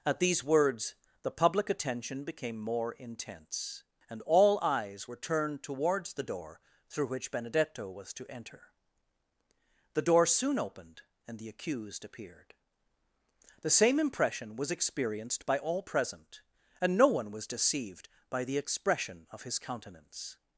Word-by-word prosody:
At 145 -2 +1
these 180 -5 +3
words 140 -6 +3 0.3
the - - -4
public 170 +6 +3
attention 135 -6 -3
became 125 -7 -7
more 115 +1 -3
intense, 115 -10 -8 0.3
and 115 -1 -11
all 200 +5 +7
eyes 100 +2 -2
were 120 0 -11
turned 150 -3 -2
towards 170 +7 -2
the - - -5
door - - -9 0.3
through 145 -2 -2
which 130 +1 -6
Benedetto 120 -1 -1
was 95 0 -12
to - - -12
enter. - - -15 1.2
The 155 - +1
door 170 +1 +6
soon 260 - +4
opened 80 - -8 0.2
and 115 -1 -11
the 110 +1 -11
accused 110 - -7
appeared. - - -17 1.1
The 160 - -3
same 225 - +8
impression 125 - -1
was 140 +7 -3
experienced 120 -9 -2
by 135 +1 +2
all 170 +6 -3
present, 425 0 -4 0.4
and 180 0 +1
no 270 - +10
one 125 - -1
was 110 +1 -8
deceived 120 - 0 0.2
by 125 -1 -3
the 135 +2 -3
expression 140 - -1
of - - -13
his 125 -2 -2
countenance. 100 - -11
135 Hz, 145 wpm, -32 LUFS, 115-170 Hz, 1.2 s, no